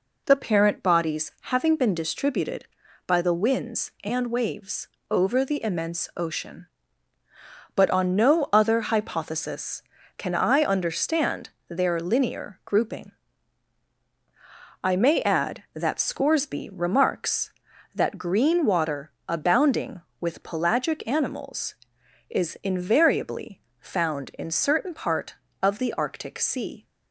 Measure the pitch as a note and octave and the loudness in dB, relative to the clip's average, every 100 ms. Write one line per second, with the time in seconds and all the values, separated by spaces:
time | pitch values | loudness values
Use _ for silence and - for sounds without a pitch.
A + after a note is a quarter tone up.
0 | _ _ - C4+ - G#3 G#3 - F#3 E3+ | _ _ 2 2 4 4 4 2 2 2
1 | D#3+ D3+ - _ - B3+ D#4+ D#4 A#3+ E3+ | 2 -4 -6 _ -4 0 2 4 2 0
2 | D#3+ - C#4 C4 D#3 - - _ _ - | -4 -2 -2 0 -4 -6 -12 _ _ -18
3 | - F3 F3 E3+ A3 A3+ C#3 F3 - _ | 0 2 2 2 2 0 -2 -8 -10 _
4 | G#3 B3 B3 A#3+ A3 C#3+ F#3+ - - _ | -4 -2 -2 -2 -2 -4 -10 -12 -12 _
5 | _ G#3+ F#3+ B3 C4+ D4 E3+ F3 E3 E3+ | _ 0 2 2 0 -2 -2 -2 -4 -6
6 | - - E3+ - - D#3 F3 _ _ _ | -8 -6 -4 -6 -10 -16 -18 _ _ _
7 | _ _ _ - - - - - F#3+ F#3 | _ _ _ -20 -20 -20 -4 2 4 4
8 | F#3 F#3 A#3+ E4 - G#3+ G#3+ A3+ A3 A3 | 2 4 4 4 4 4 4 2 2 -2
9 | G#3+ E3 D#3 D#3+ - D3 - - _ _ | 0 -6 -4 -6 -6 -8 -10 -14 _ _
10 | - - F#3 F3 F#3+ C#4 D#4 G3 F3 E3 | -20 -10 -4 0 2 2 2 0 0 -4
11 | - E4 F#3 F#2 - _ _ E3+ F3+ E3+ | -2 0 0 -4 -10 _ _ -2 0 0
12 | E3+ B3 A3 - - - - G3+ A3+ C#3+ | 0 0 0 -4 -10 -14 0 0 0 -6
13 | - _ _ _ _ _ _ _ _ _ | -12 _ _ _ _ _ _ _ _ _
14 | _ _ _ _ - - - - F#3+ F#3 | _ _ _ _ -20 -20 -20 -4 0 4
15 | B3 E4 - E3 C#3+ - _ D#3 D#3+ - | 4 4 2 2 0 -8 _ -4 -2 -2
16 | - - C#4 D#4 - D3 C3+ F3+ F3 A3+ | -6 0 2 2 0 -6 -8 -4 0 2
17 | C4 - - - - _ _ - _ - | 2 0 -6 -6 -6 _ _ -20 _ -2
18 | E3+ E3+ F3 G3 C#4+ F4 C4+ F3+ D#3 C#3+ | -2 -2 -2 2 2 2 2 2 0 -4
19 | D3+ _ - E3 F3 G3 D4 F#3 A#2+ E3+ | -10 _ -6 -2 2 4 4 2 -4 -10
20 | _ _ E3+ - - D#3+ E3+ A#3 - D#4 | _ _ -4 -4 -8 -2 2 2 0 -4
21 | - D4 G#3 G#2 - - - - _ _ | -2 -2 -2 -4 -10 -8 -10 -12 _ _
22 | _ _ _ - E3+ - G3 F#3 F3+ B3 | _ _ _ -2 -2 -4 -2 -2 2 4
23 | E4 D#3+ B2+ A#2 - - _ _ - F3+ | 4 2 -2 -8 -8 -16 _ _ -6 -2
24 | E3 C#3+ C#3 - E3 - - D4+ F#4 D#4+ | -2 -2 -6 -8 -6 -2 0 0 -2 -6
25 | - D#3+ - - _ _ G3 G#3 B3+ - | -2 -2 -4 -18 _ _ 0 2 -4 -2
26 | D3+ - C3+ - - B3+ A#3 - _ _ | -4 -6 -12 -6 -6 -4 -6 -8 _ _
27 | _ | _